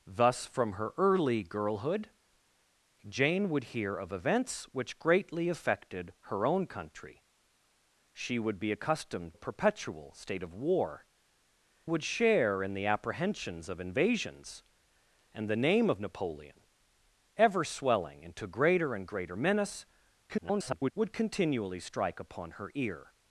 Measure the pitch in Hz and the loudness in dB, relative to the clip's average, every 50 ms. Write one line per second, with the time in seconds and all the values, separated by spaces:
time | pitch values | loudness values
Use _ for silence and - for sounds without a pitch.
0 | _ - 95 95 120 123 123 - - - - 131 120 107 95 98 110 104 - - | _ -8 2 6 6 6 6 4 -8 -6 0 0 0 0 0 -4 -4 -4 0 2
1 | 185 196 190 185 156 131 117 110 98 - - 104 104 104 110 101 117 147 185 214 | 4 4 6 4 4 2 2 0 -2 -2 -2 0 0 0 0 0 -2 -2 -2 -2
2 | 214 - _ _ _ _ _ _ _ _ _ _ _ _ _ _ _ _ _ _ | -4 -8 _ _ _ _ _ _ _ _ _ _ _ _ _ _ _ _ _ _
3 | - 104 98 113 135 151 175 190 202 190 151 143 120 - - 117 104 98 98 90 | -16 -10 0 2 2 2 4 2 0 0 0 -2 -2 -2 -4 -2 -2 0 -2 -4
4 | 98 87 98 90 85 139 190 247 254 - - - - - - 131 123 - - _ | -4 -6 -6 -2 0 2 2 2 0 -2 -6 -10 -12 -8 -6 -6 -6 -6 -8 _
5 | - 160 170 190 185 - 156 170 170 170 170 - - 123 104 - - _ - 92 | 2 4 4 4 2 -2 -4 -2 -2 -2 -2 0 2 2 2 2 -2 _ -8 -8
6 | 87 85 - _ - - 113 98 104 135 175 190 180 - - 101 82 76 _ - | -8 -8 -12 _ -8 -4 0 2 2 4 4 2 0 -2 -6 -10 -10 -10 _ -16
7 | - - - _ _ _ _ _ _ _ _ _ _ _ _ _ _ _ _ _ | -16 -16 -18 _ _ _ _ _ _ _ _ _ _ _ _ _ _ _ _ _
8 | _ _ _ - - - 123 117 107 110 104 87 107 107 104 - - - 156 151 | _ _ _ -10 -4 -2 0 0 2 0 0 0 0 -2 0 0 0 0 0 -2
9 | - - - 92 85 82 - - - - - - - 214 208 - - 127 90 78 | -2 -6 -6 -6 -6 -8 -12 -10 -10 -10 -6 2 2 2 2 2 -10 -8 -8 -10
10 | 73 69 - - - - 101 90 90 85 85 101 131 165 185 160 107 80 73 - | -12 -14 -16 -16 -8 -6 -6 -6 -6 -8 -10 -6 -2 0 2 2 2 0 -4 -12
11 | - _ _ _ _ _ _ _ _ _ _ _ _ _ _ _ _ - 165 160 | -18 _ _ _ _ _ _ _ _ _ _ _ _ _ _ _ _ -2 -2 -2
12 | - - - - 233 226 214 175 123 104 98 95 95 98 98 98 98 104 107 - | -2 -4 0 2 4 6 6 6 6 4 2 2 0 -2 -2 0 2 2 2 2
13 | - 120 101 110 170 208 185 - - - 87 82 82 98 90 82 90 92 90 123 | 0 -6 -2 -2 -2 -2 -2 -4 -8 -8 -8 -8 -8 -8 -8 -6 -6 -2 2 2
14 | 165 226 247 190 - 90 69 71 71 - - - _ _ _ _ _ _ _ _ | 4 4 2 0 -2 -8 -10 -12 -16 -16 -18 -18 _ _ _ _ _ _ _ _
15 | _ _ _ _ _ _ _ 113 110 104 107 110 127 156 196 226 233 190 123 98 | _ _ _ _ _ _ _ -6 -2 0 2 2 4 4 4 4 4 2 2 0
16 | 104 92 - - 101 87 78 73 76 71 - - _ _ _ _ _ _ _ _ | -4 -8 -6 -6 -6 -6 -6 -8 -14 -18 -20 -20 _ _ _ _ _ _ _ _
17 | _ _ _ _ _ _ _ - 214 226 185 190 151 - - - 139 131 117 101 | _ _ _ _ _ _ _ 6 6 6 6 2 0 0 -4 0 4 4 4 4
18 | 85 73 71 71 78 85 87 - 113 95 85 110 139 165 185 180 165 139 120 98 | 2 -2 -10 -14 -14 -14 -10 -8 -10 -8 0 4 4 6 6 4 2 0 -2 -6
19 | 95 90 104 98 90 80 90 101 131 180 208 208 202 - - - - _ _ _ | -6 -6 -4 -6 -4 -4 -4 -2 0 2 2 2 0 -2 -6 -12 -14 _ _ _
20 | _ _ _ _ _ _ - 220 - - 202 208 - - - - 135 131 _ 196 | _ _ _ _ _ _ -6 -6 -2 0 -2 -2 -2 -4 -4 -2 -2 -2 _ 0
21 | 220 196 - - 226 214 - - 170 156 139 117 101 92 92 90 - - - 123 | -2 -2 0 -2 -2 -2 2 2 2 2 2 0 0 -2 -6 -8 -8 -8 -2 0
22 | 101 87 85 - 95 _ - - 87 85 - - 104 95 - 143 131 107 85 71 | 0 0 -2 -6 -12 _ -8 -10 -8 -8 -8 -10 -10 -8 -4 -4 -2 -2 -4 -6
23 | 65 - _ _ _ _ | -12 -18 _ _ _ _